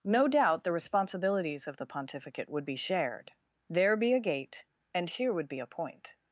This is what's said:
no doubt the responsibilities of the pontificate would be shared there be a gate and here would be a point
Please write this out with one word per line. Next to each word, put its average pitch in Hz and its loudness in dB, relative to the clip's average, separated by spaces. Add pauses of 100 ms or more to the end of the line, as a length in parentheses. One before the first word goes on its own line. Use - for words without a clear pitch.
no 233 4
doubt 254 4
the 180 0
responsibilities 185 0
of 143 -10
the 135 -8
pontificate 139 -8
would 147 -4
be 139 -4
shared 143 -2 (360)
there 190 4
be 233 2
a 262 2
gate 147 -4 (300)
and 175 -2
here 247 -2
would 160 -2
be 131 -6
a 123 -6
point - -10 (180)